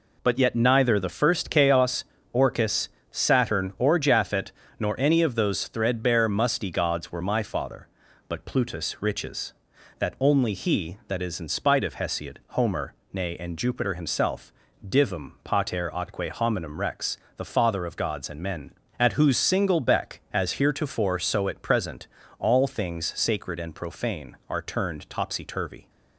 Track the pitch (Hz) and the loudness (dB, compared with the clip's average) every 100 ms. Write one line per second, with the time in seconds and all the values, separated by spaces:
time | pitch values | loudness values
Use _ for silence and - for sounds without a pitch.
0 | _ _ 123 123 127 117 123 135 123 104 | _ _ 0 4 2 4 4 6 6 4
1 | 92 - 151 175 - 156 139 131 127 - | 2 2 2 2 2 4 6 6 4 0
2 | - _ _ 123 135 - 110 - - _ | -10 _ _ 2 2 2 0 -2 -6 _
3 | _ - - 131 117 101 95 - 127 170 | _ -4 2 4 4 0 -2 0 2 2
4 | 139 117 101 98 - _ - _ 104 101 | 4 2 2 -2 -4 _ -20 _ -2 0
5 | 143 165 165 117 104 95 - 113 113 117 | 2 4 2 2 0 0 -6 0 0 2
6 | 120 117 110 101 117 - 98 90 85 85 | 2 2 2 2 0 0 -2 0 0 0
7 | - 85 95 107 107 87 65 53 - _ | -4 -6 -2 -2 -2 -4 -6 -10 -18 _
8 | _ _ _ 82 - 131 120 78 - - | _ _ _ -8 -2 -2 -2 -4 -8 -4
9 | 104 - 65 - - _ _ _ - _ | -4 -2 -8 -10 -12 _ _ _ -20 _
10 | 92 - 139 143 120 98 180 127 82 101 | -4 2 4 4 2 0 0 0 -2 -10
11 | - 92 90 - 80 - 139 139 92 - | -6 -4 -4 -6 -6 0 2 2 0 -4
12 | 87 - 71 - _ - 117 82 69 _ | -6 -4 -8 -12 _ 0 0 0 -4 _
13 | _ 95 87 85 85 85 123 123 104 87 | _ -4 -4 -4 -8 -2 -2 -2 -4 -4
14 | 82 - 107 67 - _ _ _ 101 135 | -6 -2 -2 -2 -12 _ _ _ 0 2
15 | 123 87 69 - - 101 95 90 87 85 | 2 -2 -8 -14 -2 0 0 -2 -4 -4
16 | 87 - 85 - 117 104 78 80 101 - | -6 -6 -6 -2 -2 -2 -4 -4 -6 -4
17 | - - _ - 95 - 117 101 87 - | -8 -8 _ -12 -2 2 2 0 -6 -4
18 | 87 73 - 76 95 85 69 _ _ - | -4 -4 -8 -8 -6 -6 -8 _ _ 0
19 | 120 107 147 123 - 190 196 175 127 107 | 0 4 2 4 2 2 2 2 2 0
20 | - - _ 101 95 - 139 143 143 - | 0 -18 _ -2 -2 0 0 0 -4 0
21 | 98 90 - 107 98 - - 123 92 64 | 0 0 -2 -2 -2 -4 0 2 2 -10
22 | - - - - 104 127 135 - 90 85 | -16 -20 -20 -4 2 2 2 -2 -4 -4
23 | - - - 110 - 85 82 80 85 - | -6 -4 -2 -2 -4 -6 -6 -6 -8 -4
24 | 120 87 67 - _ 85 - 117 92 78 | -4 -4 -10 -18 _ -6 -4 -2 -2 -4
25 | - - 98 - - - 85 - _ _ | -8 -6 -4 -6 -6 -6 -6 -10 _ _
26 | _ | _